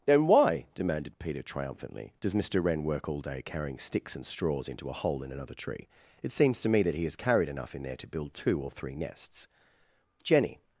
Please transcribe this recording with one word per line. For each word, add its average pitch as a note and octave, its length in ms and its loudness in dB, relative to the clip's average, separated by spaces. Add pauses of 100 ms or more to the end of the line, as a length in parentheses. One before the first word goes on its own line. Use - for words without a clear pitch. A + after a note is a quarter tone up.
"Then D3 180 8
why," D#3+ 480 6
demanded D#2 460 -2
Peter C#2+ 240 -6
triumphantly, C2 760 -8
"does F#2+ 140 0
Mister G2+ 260 2
Wren E2 240 2
work D2+ 240 -2
all D2 140 -4
day C#2 220 -8
carrying C#2+ 340 -6
sticks - 380 -4
and C2 100 -8
straws C#2+ 420 -2
into C2+ 220 -8
a C2 80 -8
hole D2 240 -2
in C2+ 100 -8
another C2+ 220 -8
tree? - 340 -8 (360)
It B2+ 80 -4
seems C#3 300 4
to A2 80 2
me A2 120 6
that F2 140 2
he E2 80 -2
has D#2 120 -2
carried G#2+ 340 2
enough C#2 260 -8
in C#2 80 -8
there C2 140 -6
to - 100 -12
build D2+ 260 -6
two F#2 300 0
or C#2 80 -6
three - 240 -10
nests." - 520 -8 (760)
Jenny C3+ 360 4 (220)